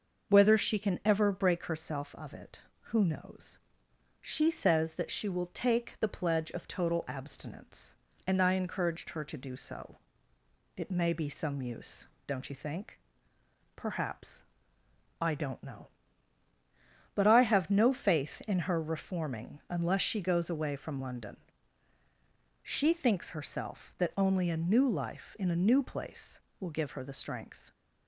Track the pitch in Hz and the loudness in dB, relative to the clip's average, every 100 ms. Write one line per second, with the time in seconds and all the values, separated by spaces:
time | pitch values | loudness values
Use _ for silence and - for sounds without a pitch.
0 | _ _ _ 202 202 214 - 208 202 180 | _ _ _ 8 8 6 2 0 0 0
1 | 220 202 208 190 185 175 - 160 - 147 | 2 4 2 2 2 2 -2 -6 -4 -6
2 | 147 - 151 - - - - _ - 226 | -6 -10 -12 -12 -14 -18 -20 _ -2 4
3 | 185 151 - - - - _ _ _ _ | 4 2 -8 -16 -18 -20 _ _ _ _
4 | _ _ - - 311 - 190 160 160 - | _ _ -6 2 2 4 4 4 2 -4
5 | 160 - 208 180 175 - 254 233 233 - | -4 -2 -2 -2 -4 -2 2 2 0 -2
6 | 220 - 175 165 160 160 - - 170 170 | -2 0 2 2 0 -8 -8 -2 0 0
7 | - 135 131 - 123 - - - - _ | -2 -8 -10 -10 -10 -10 -16 -18 -18 _
8 | _ _ - 185 185 185 180 - 175 165 | _ _ -2 2 2 2 -2 0 0 -2
9 | - 160 147 131 135 127 - - - - | -8 -8 -6 -8 -8 -10 -8 -10 -10 -16
10 | _ _ _ _ _ _ _ - - 175 | _ _ _ _ _ _ _ -10 -4 0
11 | 170 165 147 - 151 143 123 117 - - | 2 2 -2 -2 -4 -2 -4 -6 -10 -14
12 | - _ - 131 - 139 147 160 - - | -16 _ -6 -6 -6 -8 -6 -6 -8 -18
13 | _ _ _ _ _ _ _ - 220 - | _ _ _ _ _ _ _ -8 -6 -2
14 | 131 - - - _ _ _ _ _ _ | -4 -6 -14 -18 _ _ _ _ _ _
15 | _ _ 165 151 139 139 139 110 - _ | _ _ -2 0 -4 -6 -10 -12 -16 _
16 | _ _ _ _ _ _ _ _ _ - | _ _ _ _ _ _ _ _ _ -20
17 | _ - 202 233 226 202 170 196 233 262 | _ 2 6 8 6 4 4 4 4 4
18 | - 165 143 - - 180 165 170 156 165 | 2 2 0 -8 -2 -2 0 -2 -2 -6
19 | - 175 156 113 - 147 _ 175 170 190 | -4 -4 -4 -4 -8 -16 _ -2 0 2
20 | - 214 180 175 165 156 151 143 - 139 | 2 0 0 0 0 -2 -2 -4 -6 -6
21 | 131 123 107 - _ _ _ _ _ _ | -6 -6 -10 -14 _ _ _ _ _ _
22 | _ _ _ _ _ _ - - 302 339 | _ _ _ _ _ _ -4 0 2 2
23 | 247 190 - 160 - 143 110 - - - | 2 0 -2 -8 -6 -6 -6 -10 -18 -2
24 | 175 - 196 190 180 160 170 226 269 165 | -2 2 2 2 2 0 2 4 4 0
25 | 113 - - - 185 170 190 262 254 135 | -4 -8 -16 -4 0 2 4 4 2 -6
26 | - - - - _ _ 175 151 147 143 | -8 -12 -16 -18 _ _ -6 -2 -4 -4
27 | 131 135 - 123 101 - - _ _ _ | -8 -8 -6 -8 -8 -18 -20 _ _ _